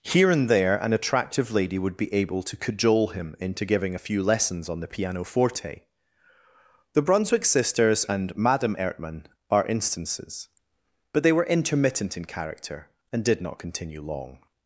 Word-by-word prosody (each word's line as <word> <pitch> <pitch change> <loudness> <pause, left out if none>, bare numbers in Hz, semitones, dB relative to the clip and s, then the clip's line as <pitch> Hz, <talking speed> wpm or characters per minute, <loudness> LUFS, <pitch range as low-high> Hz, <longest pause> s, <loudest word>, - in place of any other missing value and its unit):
Here 185 +1 +5
and 140 -8 +2
there 95 -2 +4
an 110 +2 -1
attractive 125 +2 0
lady 95 -3 0
would 95 -1 -3
be 105 +1 -5
able 95 -2 -1
to - - -6
cajole 110 -1 +2
him 85 -7 -10
into 95 +3 -5
giving 100 -3 -1
a - - -6
few 100 0 -3
lessons 110 -6 +1
on 85 0 -6
the 85 - -9
pianoforte 100 +7 -3 1.1
the 150 - +3
Brunswick 215 +6 +3
sisters 115 - +5
and 95 -3 -4
Madame 120 0 +1
Ertmann 85 -4 -7 0.3
are 105 -1 +4
instances, 105 -7 -3 0.6
but 150 - +1
they 165 - +7
were 170 +2 +3
intermittent 135 - +1
in 85 - -8
character, 80 -2 -10 0.2
and 115 -2 -3
did 115 -1 +2
not 90 -2 -9
continue 85 -3 -9
long. 70 -3 -10
105 Hz, 160 wpm, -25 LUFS, 90-125 Hz, 1.1 s, they